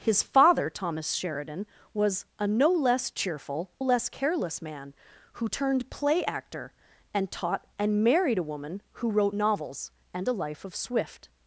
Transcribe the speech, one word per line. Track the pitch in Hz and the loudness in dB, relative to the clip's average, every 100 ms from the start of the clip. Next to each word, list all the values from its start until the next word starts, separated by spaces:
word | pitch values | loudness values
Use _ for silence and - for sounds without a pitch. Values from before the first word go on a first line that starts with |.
His | - 208 | 2 0
father, | - 269 311 240 147 | 4 6 8 6 0
Thomas | - 180 156 156 | -4 -4 -4 -4
Sheridan, | - 175 143 147 151 208 - - | -4 -4 -4 -6 -8 -8 -12 -8
was | 214 208 190 - - | 0 0 0 -8 -4
a | 208 | 0
no | 214 294 | 4 4
less | 359 262 247 - | 4 2 2 -2
cheerful, | - 190 151 - 139 190 _ | -4 -4 -4 -6 -6 -6 _
less | 262 247 - | 0 0 0
careless | - 277 349 175 - | -4 -2 0 -4 -6
man, | 156 147 139 - - - - | -8 -10 -12 -16 -20 -20 -20
who | - 226 | -6 -6
turned | - 269 269 - | -2 0 0 -2
play | - 285 339 - | -2 0 2 0
actor, | 147 _ 151 127 _ _ _ _ | -6 _ -12 -12 _ _ _ _
and | 202 190 | -2 -2
taught | - 175 185 _ - | -4 -2 -4 _ -4
and | 208 208 | 0 4
married | 226 311 349 202 | 4 4 2 0
a | |
woman | 151 147 143 196 _ | -2 -6 -8 -10 _
who | - 240 | -4 0
wrote | 208 202 | 2 2
novels | 202 214 196 139 139 - _ _ | 2 0 0 -4 -10 -14 _ _
and | 180 208 | -4 -2
a | |
life | 226 151 147 | -2 -4 -6
of | 190 | -10
Swift. | - - 247 156 - - _ | -10 -2 -2 -2 -10 -20 _